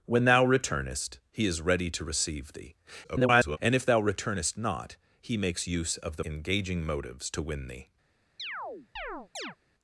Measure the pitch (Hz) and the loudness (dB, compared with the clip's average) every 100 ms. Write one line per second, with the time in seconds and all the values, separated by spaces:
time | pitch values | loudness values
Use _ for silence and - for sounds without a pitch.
0 | - 120 123 123 127 131 - 73 65 76 | 2 4 8 8 8 4 2 -4 -4 -6
1 | - - _ - 104 80 80 90 87 - | -8 -12 _ -2 0 0 2 2 0 -4
2 | 73 78 - 76 64 - - _ - - | -4 -2 -2 -4 -10 -14 -16 _ -20 -20
3 | - - 127 123 120 113 117 127 - 113 | -6 2 6 6 4 0 2 2 4 4
4 | 104 98 - 98 87 - 113 67 60 - | 4 0 -2 -2 -2 -2 -4 -4 -8 -16
5 | _ _ - 110 95 85 - 87 82 - | _ _ -4 0 0 -2 -2 -2 -2 -4
6 | - 80 78 76 80 101 92 90 78 73 | -6 -6 -6 -6 -2 -2 0 -2 -2 -4
7 | 65 64 - - 76 73 64 62 - _ | -6 -10 -8 -6 -4 -6 -8 -12 -16 _
8 | _ _ _ _ - - 679 415 - 855 | _ _ _ _ -12 -10 -10 -12 -14 -10
9 | 554 330 214 - 320 - _ _ | -10 -10 -12 -12 -12 -14 _ _